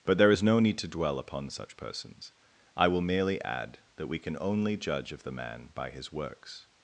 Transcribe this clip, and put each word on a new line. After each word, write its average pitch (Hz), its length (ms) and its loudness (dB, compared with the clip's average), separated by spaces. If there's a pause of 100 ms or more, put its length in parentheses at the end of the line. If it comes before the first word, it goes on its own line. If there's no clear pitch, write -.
But 92 120 4
there 104 140 10
is 98 120 6
no 113 180 6
need 110 180 4
to 90 100 -6
dwell 78 300 -2
upon 69 320 -8
such - 260 -12
persons. - 560 -12 (440)
I 90 120 6
will 90 140 4
merely 95 400 0
add 57 360 -6 (180)
that 78 120 -6
we 78 100 -4
can 78 220 -6
only 104 360 0
judge 71 360 -4
of 73 120 -14
the 65 80 -8
man 60 420 -10
by 65 160 -6
his 67 220 -14
works. - 540 -10 (180)